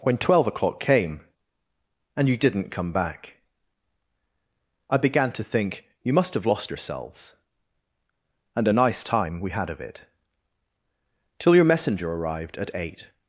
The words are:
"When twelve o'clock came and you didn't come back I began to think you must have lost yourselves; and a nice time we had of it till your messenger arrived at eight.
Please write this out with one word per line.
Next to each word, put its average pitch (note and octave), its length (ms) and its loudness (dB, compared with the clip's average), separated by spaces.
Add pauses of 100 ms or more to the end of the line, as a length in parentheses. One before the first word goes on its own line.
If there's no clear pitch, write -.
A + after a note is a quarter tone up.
"When B2+ 140 0
twelve E3 300 4
o'clock - 320 -4
came F2 420 0 (960)
and C#3+ 100 0
you B2+ 80 2
didn't A2+ 360 0
come F2 200 -6
back E2+ 440 -6 (1500)
I C#3 80 2
began C3+ 360 2
to G#2+ 100 -6
think G2+ 440 -4 (160)
you B2 80 -2
must F3 220 2
have G2 120 -4
lost G#2 280 0
yourselves; - 640 -6 (1200)
and A2+ 140 0
a G2+ 40 4
nice A#2+ 320 2
time E2+ 380 -2
we F#2 140 -6
had F2 180 -6
of D2 100 -12
it - 220 -14 (1400)
till F3 160 6
your F3 100 8
messenger A2 480 2
arrived E2 460 -6
at G2 160 -6
eight. E2+ 360 -10 (180)